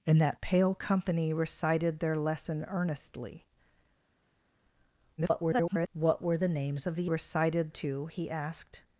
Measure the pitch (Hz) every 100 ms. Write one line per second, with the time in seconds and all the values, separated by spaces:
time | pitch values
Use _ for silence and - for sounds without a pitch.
0 | - 160 151 - - 180 190 190 - 190
1 | - 165 160 160 160 - 160 160 165 156
2 | 160 156 151 156 - 156 - 196 175 151
3 | - 135 117 - _ _ _ _ _ _
4 | _ _ _ _ _ _ _ _ _ _
5 | _ - 165 - 165 240 170 185 175 160
6 | 160 - 175 165 180 151 139 143 135 165
7 | 175 160 - 160 160 165 156 - 147 135
8 | 156 - 165 160 147 160 - - _